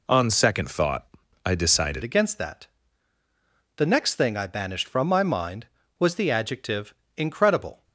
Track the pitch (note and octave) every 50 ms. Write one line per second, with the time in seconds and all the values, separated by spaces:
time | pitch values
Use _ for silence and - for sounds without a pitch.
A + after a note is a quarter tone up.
0 | _ - B2+ C3 B2 A#2 G#2+ - - A2+ G#2 - - D2 - - D#2 C#2+ C2+ -
1 | - _ - - _ _ _ _ _ F2+ F#2 E2+ E2+ E2 - - D#2+ D2+ D2 D#2
2 | A2+ A#2 - G3+ G#3+ G#3 - - E2 D#2 - _ - _ _ _ _ _ _ _
3 | _ _ _ _ _ _ _ _ _ _ _ _ _ _ _ - D3 D#3 G#3+ D4+
4 | - - - - C#3+ A#2+ G#2 G#2 G2+ F#2 - G#2+ G2 F#2+ F#2+ F2 - - - C3
5 | C3 F3 F#3+ F#3 G3 F#3 C3 F2+ E2+ E2+ F#2 A2+ - _ _ _ _ _ _ _
6 | F3 F3 F3 - G#3 D#3 A#2+ A2 A2+ - C3 - - - G#2+ G#2 G#2 - _ _
7 | _ _ _ - D#3 D#3 - - G#3 G#3 F3+ C#3+ - - - _ _ _